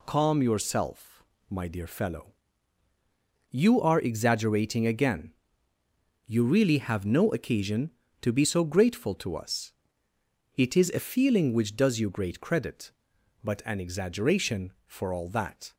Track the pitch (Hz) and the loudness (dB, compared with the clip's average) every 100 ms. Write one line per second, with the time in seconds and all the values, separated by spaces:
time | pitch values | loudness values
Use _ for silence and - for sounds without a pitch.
0 | - 147 156 151 123 107 - 117 76 - | -2 0 2 2 2 0 0 -2 -2 -6
1 | - - _ _ _ 95 90 87 85 - | -20 -20 _ _ _ -6 -6 -6 -10 -4
2 | 101 80 - _ _ _ _ _ _ _ | -4 -4 -14 _ _ _ _ _ _ _
3 | _ _ _ _ _ 127 196 254 160 165 | _ _ _ _ _ 2 4 4 4 2
4 | 123 110 117 117 113 107 107 117 113 113 | 0 0 2 2 2 0 0 0 0 2
5 | 139 87 80 _ _ _ _ _ _ _ | 0 -2 -8 _ _ _ _ _ _ _
6 | _ _ - 110 120 202 202 147 - 110 | _ _ -4 0 2 4 4 2 0 -2
7 | 101 135 214 - - 110 98 107 156 _ | 2 2 2 0 -2 -2 0 -2 -4 _
8 | _ _ 123 117 147 170 160 165 240 - | _ _ -2 2 2 2 2 4 4 2
9 | 110 92 95 76 - - - _ _ _ | -8 -6 -6 -8 -8 -10 -10 _ _ _
10 | _ _ _ _ _ - 127 185 185 - | _ _ _ _ _ -2 2 2 2 0
11 | - - 269 220 147 117 104 107 135 113 | -4 0 4 4 4 2 -2 0 0 2
12 | 104 90 92 - - 165 101 - - _ | -2 -2 -6 -6 -4 -4 -4 -12 -20 _
13 | _ _ _ _ 107 104 - 101 90 90 | _ _ _ _ -6 -6 -6 -6 -6 -6
14 | 92 92 117 190 - 101 92 _ _ - | -6 -2 0 0 -2 -4 -6 _ _ -8
15 | 95 90 87 110 87 - - | -6 -4 -4 -4 -6 -10 -20